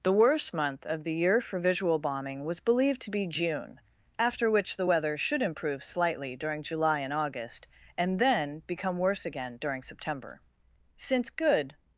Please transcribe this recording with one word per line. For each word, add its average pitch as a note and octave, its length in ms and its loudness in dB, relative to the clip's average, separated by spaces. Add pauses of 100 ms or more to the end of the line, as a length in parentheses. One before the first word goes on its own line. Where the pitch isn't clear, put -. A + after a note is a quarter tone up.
The F#3+ 160 4
worst C#4 320 6
month C#3+ 360 -2
of D#3+ 160 -4
the D#3+ 100 -2
year F3 260 4
for G3 200 -4
visual F3 400 2
bombing C#3 440 -4
was E3 160 -4
believed C4 440 2
to G3+ 80 -8
be G3+ 160 0
June, D#3 520 -4 (380)
after A#3 320 2
which G#3 260 2
the F3+ 120 0
weather D#3 320 2
should C4+ 260 0
improve D3+ 400 -2
slightly C#3 540 -2
during D3+ 260 -4
July D#3 380 2
and C3+ 120 -4
August C#3 540 -4 (300)
and F#3 240 0
then D#3+ 400 0
become F3+ 360 -4
worse F#3+ 280 0
again B2+ 320 -6
during C3 260 -4
September. A#2 580 -8 (540)
Since - 360 -2
good E3 440 2 (220)